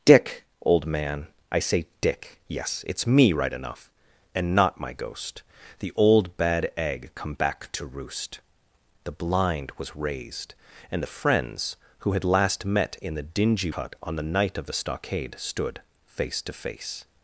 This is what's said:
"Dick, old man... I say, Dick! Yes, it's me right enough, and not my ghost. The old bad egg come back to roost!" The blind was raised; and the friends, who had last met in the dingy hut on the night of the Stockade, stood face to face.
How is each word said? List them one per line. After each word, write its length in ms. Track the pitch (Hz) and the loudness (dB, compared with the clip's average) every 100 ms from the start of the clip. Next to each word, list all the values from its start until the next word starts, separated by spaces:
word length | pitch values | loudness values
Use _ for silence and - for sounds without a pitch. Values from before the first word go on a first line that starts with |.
"Dick, 420 | - 135 - - _ _ | 10 8 8 -14 _ _
old 240 | - 85 78 | 2 2 2
man... 400 | 76 73 73 76 _ _ | -4 -4 -6 -10 _ _
I 80 | 85 | -2
say, 260 | - 92 82 _ | 0 -2 -2 _
Dick! 400 | 90 - - - _ | -2 -2 -12 -20 _
Yes, 360 | 71 - - - | -8 -6 -8 -8
it's 180 | - | -4
me 280 | 117 135 120 | 2 6 6
right 200 | 76 65 | 4 -2
enough, 380 | 64 64 - - _ _ _ _ | -4 -10 -12 -20 _ _ _ _
and 220 | - 87 | -4 2
not 240 | 95 92 - | 4 4 2
my 140 | 65 | -10
ghost. 500 | 64 57 55 - - _ - - - | -6 -8 -8 -12 -14 _ -20 -20 -10
The 160 | 92 | -6
old 420 | - 107 110 90 - | 4 8 8 4 0
bad 340 | 85 85 80 | 0 2 0
egg 360 | - 78 65 64 | -2 -4 -4 -10
come 220 | - 76 | -10 -8
back 360 | 73 71 - - | -2 -2 -2 -12
to 120 | - | -10
roost!" 540 | 71 67 67 - - - _ _ _ _ _ _ | -10 -10 -10 -10 -12 -14 _ _ _ _ _ _
The 80 | - | -10
blind 600 | 73 85 92 92 80 69 - | -4 0 2 2 0 -6 -10
was 180 | 80 | -12
raised; 600 | 73 73 69 60 - - - - - - | -6 -4 -4 -10 -14 -14 -18 -20 -20 -8
and 140 | 90 | -6
the 140 | 69 - | -6 -2
friends, 600 | 147 113 60 53 - - _ _ | 2 2 0 -8 -10 -12 _ _
who 140 | - | -2
had 100 | 95 | 0
last 420 | 92 92 98 - | 2 4 2 0
met 320 | 98 101 80 - | -2 0 -2 -6
in 140 | 92 | -8
the 160 | 76 73 | -6 -6
dingy 400 | 101 110 107 87 | 0 2 2 -2
hut 240 | 73 64 - | -4 -8 -10
on 140 | 87 80 | -8 -6
the 120 | 78 | -2
night 300 | 92 104 - | 0 -2 -4
of 80 | 73 | -6
the 120 | - | -6
Stockade, 560 | - 64 - 92 64 - | -6 -8 -6 -6 -6 -10
stood 420 | - - 67 - _ _ _ | -10 -6 -6 -8 _ _ _
face 320 | - - - | -6 -6 -6
to 100 | - | -10
face. 520 | - 65 53 - - - _ | -10 -12 -10 -14 -14 -18 _